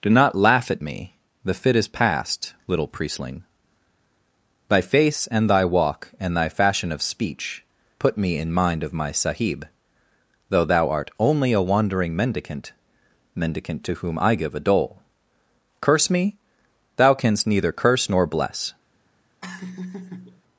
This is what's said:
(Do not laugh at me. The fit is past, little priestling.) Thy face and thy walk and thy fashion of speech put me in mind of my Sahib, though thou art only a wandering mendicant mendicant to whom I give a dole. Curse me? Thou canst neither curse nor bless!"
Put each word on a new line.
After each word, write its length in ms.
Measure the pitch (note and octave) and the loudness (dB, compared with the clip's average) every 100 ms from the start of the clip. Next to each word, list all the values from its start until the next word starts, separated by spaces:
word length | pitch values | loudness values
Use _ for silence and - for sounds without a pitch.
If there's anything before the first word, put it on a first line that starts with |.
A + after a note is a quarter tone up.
(Do 80 | G2+ | 6
not 260 | A#2 C#3 | 6 6
laugh 360 | G2 G#2+ B2 - | 4 4 4 2
at 100 | - | -6
me. 340 | D2+ A1+ F#2+ _ _ _ | -6 -10 -14 _ _ _
The 100 | F#2+ | -6
fit 220 | F2+ C3 | 0 2
is 120 | A#2 G2+ | 2 0
past, 680 | - A#2 D2 - - - _ | 0 2 2 -4 -10 -10 _
little 220 | - E2+ D2 | -4 -2 -2
priestling.) 560 | - D#2 - B1+ D2+ - _ _ _ _ _ _ _ _ _ _ _ _ | -6 -8 -6 -10 -12 -18 _ _ _ _ _ _ _ _ _ _ _ _
Thy 140 | G2+ | 0
face 460 | F#2 C3+ D3+ - - | 4 2 2 -2 -4
and 200 | A2 G#2+ | 0 2
thy 160 | G2 | 2
walk 480 | F#2 F2 D2+ - - _ | 4 2 2 -2 -16 _
and 160 | F#2 | -4
thy 140 | E2+ D#2+ | -2 -2
fashion 420 | - G2 G2 F2 | 2 0 0 -6
of 120 | D#2 | -6
speech 600 | - - G#2 - - - _ _ _ _ | -6 -6 -8 -6 -12 -12 _ _ _ _
put 180 | C3+ G#2+ | 0 0
me 220 | F#2+ D2+ | -2 -2
in 120 | E2 | -2
mind 320 | E2+ F2+ E2 | 0 0 0
of 100 | D2+ | -6
my 180 | E2 D2 | -6 -6
Sahib, 560 | - D#2+ D2+ A2+ C2+ - _ _ _ _ _ _ _ _ | -4 -4 -2 -4 -4 -12 _ _ _ _ _ _ _ _
though 160 | F#2+ | 0
thou 240 | E2 F2 D#2 | 4 2 2
art 220 | D2+ - - | -2 -6 -2
only 320 | A#2 D3+ C3 | 0 2 2
a 100 | G#2+ | 2
wandering 540 | F#2 G2+ G#2+ F#2+ E2+ | 2 0 0 -2 -2
mendicant 580 | E2 B2 F#2 - C#2+ - _ _ _ _ _ _ | -2 -2 -4 -8 -12 -12 _ _ _ _ _ _
mendicant 480 | - E2 D2+ - D#2 | -4 -4 -4 -6 -8
to 100 | - | -6
whom 220 | F2 F2+ D#2+ | -6 -6 0
I 160 | G#2 | 0
give 220 | A#2 D2+ | 0 -4
a 40 | D2+ | -4
dole. 440 | F#2+ G2 C#2 - _ _ _ _ _ _ _ _ | 0 2 0 -8 _ _ _ _ _ _ _ _
Curse 280 | - D#3 - | 0 2 0
me? 260 | F3+ F#3+ - _ _ _ _ _ | 0 -2 -6 _ _ _ _ _
Thou 180 | - C3 | 2 4
canst 320 | C3+ A2+ G#2 | 4 2 0
neither 260 | - G2+ E2+ | 0 0 0
curse 380 | - A#2+ B2+ - | 2 2 2 2
nor 160 | F#2 | 2
bless!" 480 | E2+ D#2+ C2 - - - _ _ _ _ _ _ - - F#3 F#3 F#3 G3 - - - _ _ | 2 0 -4 -6 -12 -14 _ _ _ _ _ _ -16 -14 -14 -12 -12 -12 -14 -16 -18 _ _